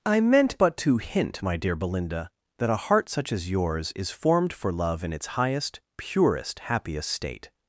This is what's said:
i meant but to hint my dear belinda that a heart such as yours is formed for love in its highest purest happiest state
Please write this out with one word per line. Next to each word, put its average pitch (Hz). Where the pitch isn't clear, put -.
i 214
meant 262
but 170
to 131
hint -
my 87
dear 87
belinda 85
that 117
a 110
heart -
such -
as 90
yours 82
is 101
formed 170
for -
love 85
in 85
its 78
highest 131
purest 107
happiest 82
state -